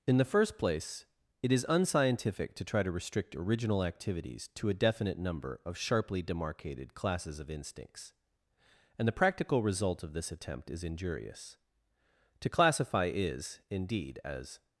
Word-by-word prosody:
In 130 -1 +7
the 130 - +7
first 210 - +4
place, 80 - -1 0.4
it 125 - +2
is 130 -1 +5
unscientific 155 - +3
to - - -6
try 105 - +2
to 95 -1 -1
restrict 90 +1 -4
original 105 +2 +1
activities 85 -6 -5
to 110 - -3
a 100 - +3
definite 105 -3 +2
number 80 -7 -5
of 85 +1 -8
sharply 105 -6 +1
demarcated 80 -6 -6
classes 80 -4 -3
of 75 0 -10
instincts. 75 -2 -11 0.8
And 115 - +1
the 115 - +2
practical 185 -8 +4
result 95 -4 +1
of 85 -4 -10
this 80 0 -4
attempt - - -9
is 85 +1 -7
injurious. 85 0 -7 0.8
To - - -1
classify 145 - +5
is, 90 0 -2
indeed, 95 -7 -4
as 65 0 -9
95 Hz, 150 wpm, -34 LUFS, 85-115 Hz, 0.8 s, In